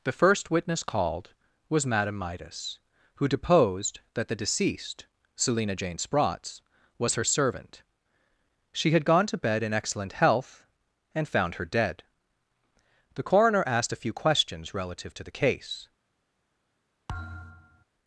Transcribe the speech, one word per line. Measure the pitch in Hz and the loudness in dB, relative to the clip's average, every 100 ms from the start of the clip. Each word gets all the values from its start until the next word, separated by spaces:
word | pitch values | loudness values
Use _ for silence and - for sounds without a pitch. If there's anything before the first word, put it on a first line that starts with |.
The | - - | -4 4
first | 180 202 - | 4 4 2
witness | 165 170 165 | -2 0 -6
called | - 107 85 85 - _ _ _ _ | -2 0 0 -2 -10 _ _ _ _
was | 156 | 0
Madame | 131 110 104 101 | 2 0 0 -4
Midas, | 87 87 82 - - - _ _ _ _ | -8 -10 -12 -12 -12 -14 _ _ _ _
who | 139 | -2
deposed | 127 - 175 113 92 101 - _ | 0 4 6 6 2 -8 -10 _
that | - 110 | -8 -6
the | |
deceased, | 110 107 - 190 92 - - - _ _ | -4 -4 0 -2 -2 -12 -16 -20 _ _
Selina | - - 113 107 | -4 -2 0 -2
Jane | 95 92 85 | -4 -6 -8
Sprotts, | - 143 113 - - - _ _ _ _ | -2 0 0 -2 -12 -16 _ _ _ _
was | 117 | -2
her | - | 0
servant. | 110 - 135 92 - - _ _ _ _ _ _ _ _ _ | 0 2 0 -2 -14 -20 _ _ _ _ _ _ _ _ _
She | - 165 | -2 2
had | 160 | 2
gone | 147 165 214 | 4 4 2
to | 208 | -2
bed | 117 107 | -2 0
in | 110 | 0
excellent | 107 - 104 98 | -2 -4 -6 -8
health, | - 165 117 - - _ _ _ _ _ | 2 4 4 -2 -20 _ _ _ _ _
and | 156 151 | -6 -2
found | 110 90 | -2 -2
her | - | -4
dead. | 85 113 104 80 _ _ _ _ _ _ _ _ _ _ _ | -4 0 0 -4 _ _ _ _ _ _ _ _ _ _ _
The | - | -10
Coroner | - 190 226 202 131 | 4 6 6 4 2
asked | 120 - | 0 0
a | 110 | -4
few | 117 | -6
questions | - 156 147 - 85 80 | 0 2 2 0 -6 -8
relative | 98 92 87 92 | -8 -8 -10 -12
to | - | -12
the | - | -14
case. | - 139 85 - - - _ _ _ _ _ _ _ _ _ _ _ - 87 85 87 - - - _ _ _ | 0 2 0 -8 -14 -14 _ _ _ _ _ _ _ _ _ _ _ -12 -10 -10 -14 -16 -20 -20 _ _ _